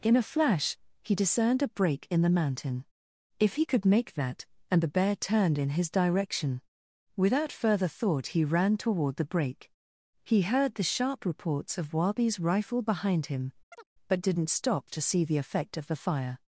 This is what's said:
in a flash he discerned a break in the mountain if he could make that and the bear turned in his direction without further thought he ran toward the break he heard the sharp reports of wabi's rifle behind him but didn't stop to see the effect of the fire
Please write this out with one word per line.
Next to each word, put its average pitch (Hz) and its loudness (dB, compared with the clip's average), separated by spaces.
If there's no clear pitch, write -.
in 226 6
a 247 2
flash 262 0
he - 0
discerned 226 2
a 277 0
break 170 -2
in 170 2
the 175 4
mountain 135 -2
if 214 2
he 311 0
could 214 0
make 202 2
that 127 -4
and 170 4
the 156 -2
bear 196 0
turned 190 0
in 143 -2
his 160 -2
direction 180 0
without 247 0
further 202 0
thought 160 -2
he 160 2
ran 185 2
toward 165 0
the 147 -4
break 143 -4
he 214 2
heard 240 0
the - -2
sharp 262 -4
reports 156 -4
of 151 -6
wabi's 208 0
rifle 202 0
behind 190 0
him 131 -4
but 180 0
didn't 170 0
stop - -2
to 151 -6
see 175 0
the 156 0
effect 143 -4
of 151 -8
the 156 -4
fire 127 -4